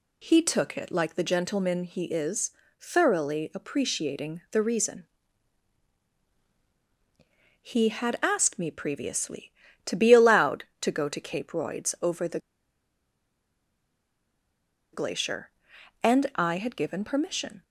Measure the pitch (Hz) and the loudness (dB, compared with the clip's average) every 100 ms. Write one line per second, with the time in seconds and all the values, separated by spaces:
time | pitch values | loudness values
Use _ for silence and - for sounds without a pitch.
0 | _ _ - 330 320 214 143 - - 180 | _ _ 4 4 6 0 0 -4 -4 -2
1 | 160 - 170 180 175 202 185 180 180 - | 0 -2 0 0 0 0 0 -2 -4 -6
2 | 170 165 151 220 - _ _ _ - 349 | -4 -2 -2 -2 -6 _ _ _ 0 4
3 | 330 175 143 151 156 - - 285 269 - | 6 4 0 -2 -4 -8 -4 -2 0 0
4 | 151 139 151 165 _ 220 214 233 - 190 | -4 -4 -6 -8 _ 0 2 0 -2 -4
5 | - _ _ _ _ _ _ _ _ _ | -20 _ _ _ _ _ _ _ _ _
6 | _ _ _ _ _ _ _ _ _ _ | _ _ _ _ _ _ _ _ _ _
7 | _ _ _ _ _ _ - 233 220 220 | _ _ _ _ _ _ -2 4 4 2
8 | 240 - 330 403 - - 165 - - 143 | -4 0 0 2 0 0 -6 -4 -6 -4
9 | 95 - - - - _ - _ - 175 | -4 -6 -6 -10 -16 _ -20 _ -6 2
10 | 226 240 233 202 147 - - _ - 160 | 4 6 6 4 2 -4 -12 _ -6 -4
11 | 147 160 - 151 - 170 127 - 180 - | -6 -6 -10 -10 -8 -8 -6 -6 -8 -2
12 | 175 170 170 160 _ _ _ _ _ _ | -4 -2 -4 -6 _ _ _ _ _ _
13 | _ _ _ _ _ _ _ _ _ _ | _ _ _ _ _ _ _ _ _ _
14 | _ _ _ _ _ _ _ _ _ - | _ _ _ _ _ _ _ _ _ -6
15 | 151 - - - - _ _ - - _ | -4 -2 -4 -6 -10 _ _ -20 -20 _
16 | 226 262 277 - 170 170 240 - 151 180 | 4 4 2 0 0 0 -4 -4 -4 -2
17 | 214 277 370 - - 196 _ | -2 -2 -2 -4 -8 -12 _